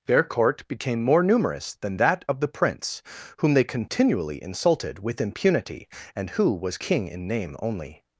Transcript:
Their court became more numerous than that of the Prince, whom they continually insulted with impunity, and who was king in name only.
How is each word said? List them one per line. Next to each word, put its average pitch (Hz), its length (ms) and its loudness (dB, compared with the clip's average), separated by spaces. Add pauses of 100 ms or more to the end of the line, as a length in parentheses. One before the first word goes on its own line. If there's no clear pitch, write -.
Their 131 160 4
court 123 440 0
became 117 360 -4
more 147 200 4
numerous 180 520 0
than 98 220 -6
that 143 300 2
of 135 120 -2
the 147 80 0
Prince, - 540 -4 (360)
whom 151 160 4
they 135 100 6
continually 110 800 0
insulted 92 580 0
with 110 220 -4
impunity, 120 680 0 (280)
and 98 160 -4
who 190 220 2
was 90 240 -4
king 117 340 -2
in 90 200 -8
name 98 340 -4
only. 92 440 -6 (160)